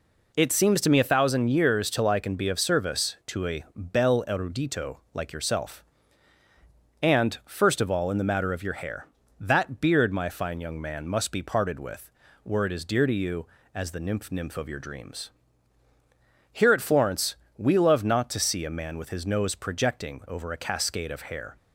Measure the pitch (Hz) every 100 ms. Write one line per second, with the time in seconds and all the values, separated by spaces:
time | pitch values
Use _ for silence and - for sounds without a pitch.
0 | _ _ _ - 160 - 196 190 156 143
1 | 127 135 139 127 120 143 156 107 104 -
2 | 107 101 101 95 95 92 - 165 92 69
3 | - - - 101 90 80 - - 90 117
4 | 127 123 - 98 90 98 143 - 71 -
5 | _ - 80 78 - 107 62 - _ _
6 | _ _ _ _ _ _ - _ _ _
7 | 156 135 117 - - - 202 - 95 92
8 | 90 101 98 98 92 87 98 82 78 50
9 | - _ _ _ 98 151 - 127 160 165
10 | 113 95 87 - 90 85 85 80 78 76
11 | 78 107 - 98 87 113 95 71 65 -
12 | - _ _ _ - 104 101 87 82 110
13 | 139 104 90 87 78 _ _ 101 90 85
14 | 85 104 - 92 80 82 76 71 73 69
15 | 50 - - _ _ _ _ _ _ _
16 | _ _ _ _ _ - 226 190 - 151
17 | 110 92 - - _ - 110 190 170 147
18 | 104 117 120 - - 92 78 82 80 80
19 | 80 90 90 104 101 - - 87 127 -
20 | 78 69 - 87 82 82 - 92 - -
21 | 80 71 - 80 55 - _